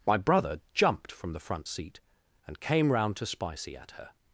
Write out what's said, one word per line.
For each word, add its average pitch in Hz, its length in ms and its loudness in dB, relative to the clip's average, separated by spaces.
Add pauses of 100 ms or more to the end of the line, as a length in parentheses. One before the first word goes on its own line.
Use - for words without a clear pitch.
My 104 120 4
brother 101 440 2 (120)
jumped 175 380 2
from 85 220 -8
the 78 60 -8
front - 300 -6
seat, - 320 -10 (480)
and 76 140 -12
came 151 300 4
round 107 260 2
to 120 80 -6
spicy 80 500 -6
at - 160 -18
her. - 200 -16 (220)